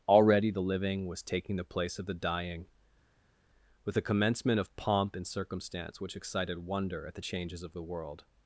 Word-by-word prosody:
Already 105 +1 +9
the 95 -2 -1
living 95 +1 0
was 85 - -6
taking 95 +3 -2
the 90 - -2
place 90 0 -3
of 100 - -5
the 100 - -3
dying, 85 0 -3 1.2
with - - -1
a - - +5
commencement 110 +2 +3
of 100 - -4
pomp 100 -2 +2
and 90 -1 -6
circumstance 90 -2 -6
which - - -7
excited 85 -1 -3
wonder 95 -1 -3
at - - -12
the - - -9
changes 90 -1 -5
of 85 - -11
the 85 - -7
world. 80 -3 -8
95 Hz, 185 wpm, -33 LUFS, 90-100 Hz, 1.2 s, Already